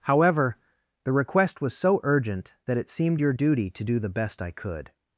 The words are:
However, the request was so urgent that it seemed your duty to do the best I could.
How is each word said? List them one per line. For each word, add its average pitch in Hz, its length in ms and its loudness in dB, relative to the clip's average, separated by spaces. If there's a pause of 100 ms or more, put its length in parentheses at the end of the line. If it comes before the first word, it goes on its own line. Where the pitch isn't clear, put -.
However, 147 560 2 (460)
the 131 80 -2
request 139 500 0
was 127 140 -4
so 190 280 2
urgent 110 500 0 (120)
that 123 120 -2
it 120 120 -4
seemed 165 320 0
your 143 140 2
duty 131 400 0
to - 140 -8
do 117 180 0
the 104 100 -4
best 107 320 -6
I 87 100 -6
could. 80 400 -10 (260)